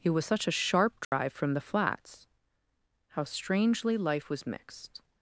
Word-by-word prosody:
It 175 - +3
was 160 -2 +1
such 215 +4 0
a 170 - +2
sharp 195 +5 +3
drive 135 0 -2
from 140 -1 -1
the 145 - -1
Flats! - - -2 0.8
How 150 - -3
strangely 225 +8 +1
life 150 -7 -2
was 145 -2 -5
mixed - - -11
165 Hz, 160 wpm, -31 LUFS, 145-215 Hz, 0.8 s, It